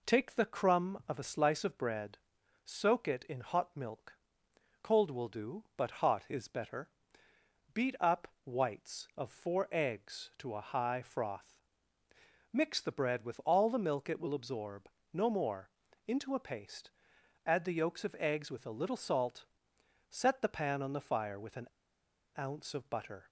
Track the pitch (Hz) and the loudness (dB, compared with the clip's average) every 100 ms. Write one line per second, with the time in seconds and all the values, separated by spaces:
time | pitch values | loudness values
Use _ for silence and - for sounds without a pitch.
0 | - 247 - - 214 - 190 175 180 196 | 6 4 4 0 0 4 6 6 4 -6
1 | - 143 135 - 147 156 147 - 120 107 | -8 -6 -6 4 4 4 -2 0 -2 -2
2 | 104 - _ _ _ _ - - 202 247 | -6 -10 _ _ _ _ -14 0 4 4
3 | - 127 - 127 113 175 - 147 120 110 | 2 -4 -4 -10 0 0 0 -6 -6 -8
4 | - - _ _ _ _ _ _ - 220 | -16 -20 _ _ _ _ _ _ 6 6
5 | 190 123 120 113 107 190 - - 127 - | 6 0 -4 -4 -6 -8 -12 -2 -2 4
6 | 151 104 - 135 - 127 107 120 156 _ | 4 4 0 -6 -4 -8 -6 -8 -10 _
7 | _ - _ _ _ _ _ - 254 - | _ -20 _ _ _ _ _ -2 -2 2
8 | 170 175 - _ - 123 127 104 - - | 2 2 -4 _ -6 0 0 -2 -12 -14
9 | - - 127 - 175 180 - 170 143 107 | -12 -8 -10 -6 -2 0 0 0 0 -2
10 | - - - - 131 104 - 135 120 123 | -10 -14 -14 -10 -8 -8 -4 -2 0 -2
11 | 120 - 107 98 - _ _ _ _ _ | -4 -4 -2 -4 -12 _ _ _ _ _
12 | _ - - _ _ 240 311 - - 147 | _ -20 -20 _ _ 0 0 0 -4 0
13 | 127 123 110 - - 180 220 247 180 143 | 0 0 -2 -4 4 6 6 2 0 0
14 | - 160 156 143 120 120 104 101 - _ | -2 -4 -2 -4 -2 -4 -4 -8 -14 _
15 | _ 160 226 208 127 95 - _ _ - | _ 0 2 2 0 -2 -8 _ _ -16
16 | - 262 269 269 - 120 101 - - _ | -4 -4 -2 -6 -4 -8 -8 -18 -18 _
17 | _ _ _ _ - 175 175 165 165 - | _ _ _ _ 0 0 2 0 0 0
18 | 202 - 160 151 147 123 127 110 185 254 | -8 -2 0 0 -4 -8 -8 -4 -4 -4
19 | - 143 123 - - _ _ _ _ _ | 0 2 2 -4 -20 _ _ _ _ _
20 | _ - 254 262 208 - 143 143 135 139 | _ 2 2 2 -4 -2 -2 0 -2 -4
21 | - 117 107 101 107 131 120 _ _ _ | -2 -2 0 -6 -8 -10 -12 _ _ _
22 | _ _ _ - 139 147 - 147 - 113 | _ _ _ -6 -6 -6 -8 -8 -4 -6
23 | - 98 - | -6 -14 -14